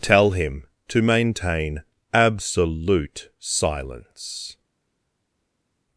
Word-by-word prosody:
Tell 100 -1 +6
him 75 -6 -4 0.2
to 115 - +1
maintain 90 -10 0 0.3
absolute 90 -7 +1
silence. 65 -5 -5
90 Hz, 60 wpm, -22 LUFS, 75-110 Hz, 0.3 s, Tell